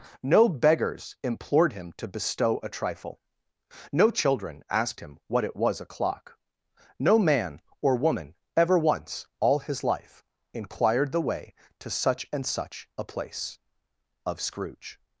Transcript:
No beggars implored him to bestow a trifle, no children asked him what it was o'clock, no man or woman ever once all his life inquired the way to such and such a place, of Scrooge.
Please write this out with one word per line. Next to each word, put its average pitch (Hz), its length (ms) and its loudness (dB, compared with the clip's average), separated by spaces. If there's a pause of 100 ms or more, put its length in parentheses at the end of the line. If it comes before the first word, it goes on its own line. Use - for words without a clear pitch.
(240)
No 196 260 6
beggars 135 720 0
implored 135 500 2
him 87 240 -10
to 110 100 -8
bestow 110 560 -2
a 110 60 -6
trifle, - 500 -6 (760)
no 180 160 6
children 101 580 -2
asked - 320 -2
him 71 280 -16
what 117 180 2
it - 100 -6
was 107 240 0
o'clock, - 600 -4 (580)
no 190 220 4
man 120 420 0 (200)
or 135 140 4
woman 120 400 -2 (220)
ever 170 220 4
once 143 480 -2 (120)
all 131 200 2
his 135 240 -6
life - 400 -4 (320)
inquired 120 560 0
the 165 100 0
way 104 320 -4 (260)
to - 120 -12
such - 420 0
and 135 140 -4
such - 500 -8
a - 80 -6
place, - 540 -10 (680)
of 90 160 -4
Scrooge. - 580 -10 (200)